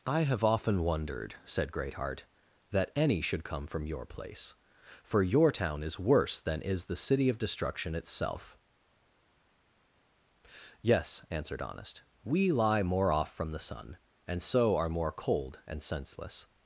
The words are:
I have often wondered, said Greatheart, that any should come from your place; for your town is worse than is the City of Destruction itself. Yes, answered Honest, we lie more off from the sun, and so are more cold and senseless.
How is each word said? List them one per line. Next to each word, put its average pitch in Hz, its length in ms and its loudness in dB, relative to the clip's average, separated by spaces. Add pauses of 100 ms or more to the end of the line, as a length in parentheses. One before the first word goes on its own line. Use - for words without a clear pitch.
I 147 160 2
have 135 220 2
often 110 380 4
wondered, 78 540 -2 (100)
said - 260 -2
Greatheart, 69 540 -6 (460)
that 95 240 0
any 135 260 2
should 82 220 -2
come 71 240 -6
from 78 180 -4
your 71 200 -6
place; - 500 -12 (480)
for - 180 2
your 117 300 6
town 76 320 -2
is 78 160 -6
worse 98 400 2
than 80 240 -2
is 95 220 -2
the 95 100 -4
City 135 340 2
of 117 80 -2
Destruction - 560 -4
itself. - 640 -4 (2250)
Yes, 107 480 2
answered 78 300 -4
Honest, 50 420 -10 (220)
we 180 260 4
lie 110 320 4
more 92 300 4
off 76 200 0
from 82 180 -4
the 78 80 -6
sun, - 400 -8 (280)
and 87 160 -2
so 117 340 4
are 80 120 2
more 82 240 0
cold 78 540 -2
and - 160 -8
senseless. - 640 -8 (200)